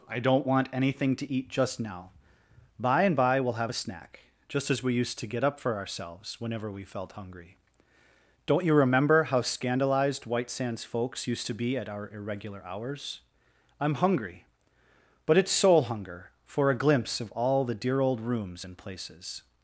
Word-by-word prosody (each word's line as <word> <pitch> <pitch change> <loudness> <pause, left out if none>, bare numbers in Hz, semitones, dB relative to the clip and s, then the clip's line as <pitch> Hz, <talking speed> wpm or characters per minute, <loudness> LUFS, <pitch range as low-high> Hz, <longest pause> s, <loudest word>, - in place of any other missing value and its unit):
"I 115 +2 -3
don't 130 +2 +3
want 130 0 +3
anything 135 +1 +1
to 145 -1 -6
eat 130 0 -3
just 130 -1 -1
now. 95 -6 -8 0.7
By 130 +9 +4
and 195 -5 +4
by 130 0 +4
we'll 125 -2 0
have 115 +1 -3
a 125 - -3
snack; - - -11 0.2
just 140 0 -3
as 130 -2 0
we 125 -1 +1
used 120 +2 -1
to 120 - -7
get 120 +4 -4
up 145 0 +1
for 125 -5 -1
ourselves 95 0 -8
whenever 115 -2 -6
we 100 0 -11
felt 100 -1 -11
hungry. 90 -2 -16 0.9
Don't 180 - +2
you 155 - +4
remember 145 +3 +6
how 130 -2 +2
scandalized 135 +2 0
White 120 +1 -2
Sands 120 -3 -4
folks 120 +2 -4
used 120 - -3
to 125 - -4
be 120 +4 -2
at 110 -4 -5
our 105 0 -9
irregular 105 -1 -9
hours? 120 +10 -8 0.6
I'm 145 +1 +1
hungry; 115 - 0 0.8
but 155 +3 +5
it's 190 0 +5
soul 175 -7 +7
hunger, 95 - -9
for 140 - +1
a 130 - +2
glimpse 135 -5 +2
of 115 -5 -8
all 135 +3 +1
the 120 - -3
dear 125 +5 -1
old 130 -4 +1
rooms 100 -7 -5
and 90 -1 -15
places. 95 -1 -11
125 Hz, 185 wpm, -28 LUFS, 105-135 Hz, 0.9 s, soul